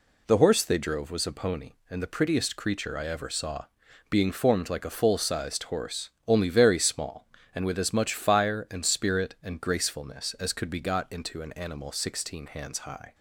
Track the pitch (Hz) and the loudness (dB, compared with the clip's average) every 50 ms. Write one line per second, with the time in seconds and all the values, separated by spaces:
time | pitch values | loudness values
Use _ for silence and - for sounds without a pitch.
0 | _ _ _ _ _ - 110 104 147 190 - - - - 92 85 - 82 78 76 | _ _ _ _ _ 4 6 8 8 8 8 4 2 2 0 0 0 -2 -4 -4
1 | 73 76 85 82 - 87 73 - - 92 90 78 64 64 _ _ _ _ 92 90 | -4 -6 -6 -4 -4 -6 -6 -4 -4 -4 -4 -4 -8 -14 _ _ _ _ -8 -8
2 | 87 - - - 156 160 160 123 - - - - - 107 101 - - - 69 69 | -6 -8 -2 -2 0 2 2 0 0 -2 -6 -4 -2 -2 -2 -2 -4 -8 -6 -6
3 | 76 80 82 80 - - - - - 78 73 - - _ _ _ _ _ - - | -4 -4 -6 -6 -6 -6 -6 -6 -4 -4 -6 -8 -10 _ _ _ _ _ -20 -20
4 | _ _ - 104 95 92 - - - 127 113 92 87 - 90 80 - 82 - - | _ _ 2 4 4 4 0 4 4 6 6 4 2 -2 -4 -4 -4 -8 -2 4
5 | 120 110 101 90 - - 98 78 69 69 - - - - 90 80 58 - - - | 4 4 4 4 0 -2 -2 -2 -4 -4 -6 -8 -6 -4 -6 -6 -6 -6 -8 -10
6 | - - _ _ _ - 113 110 98 90 82 113 123 113 92 80 - - - - | -10 -12 _ _ _ 4 4 4 4 4 6 8 8 8 6 4 2 0 0 -2
7 | 78 - - - _ _ - _ - _ _ 92 92 95 90 95 92 - - 110 | -6 -6 -8 -12 _ _ -20 _ -20 _ _ -2 -2 0 0 0 -2 0 0 0
8 | 110 - - - - - 104 104 101 104 107 107 - _ - 90 85 - - - | 0 0 -4 -2 4 4 6 6 6 2 0 -4 -8 _ -8 -2 0 0 0 2
9 | - 98 92 92 95 - - _ - 98 87 82 - 90 87 87 - - - 76 | 2 2 2 2 0 -2 -6 _ -10 -10 -8 -4 0 0 0 0 0 -4 -4 -6
10 | 71 71 - - - - - - 92 90 - - 90 82 80 87 80 95 92 92 | -10 -10 -10 -8 -8 -8 -6 -4 -4 -4 -2 -4 -4 -4 -4 -4 -2 0 -2 -2
11 | - _ - 85 82 - - 82 80 78 - - 87 85 80 73 69 71 - - | -2 _ -10 -10 -10 -8 -8 -8 -10 -10 -8 -8 -8 -8 -8 -8 -10 -8 -6 -6
12 | - - - - - - - 82 71 - - 78 73 73 - - - 143 139 - | -6 -4 -6 -6 -8 -8 -10 -12 -12 -12 -10 -12 -10 -8 -10 -10 -10 -10 -12 -12
13 | - - _ _ | -14 -18 _ _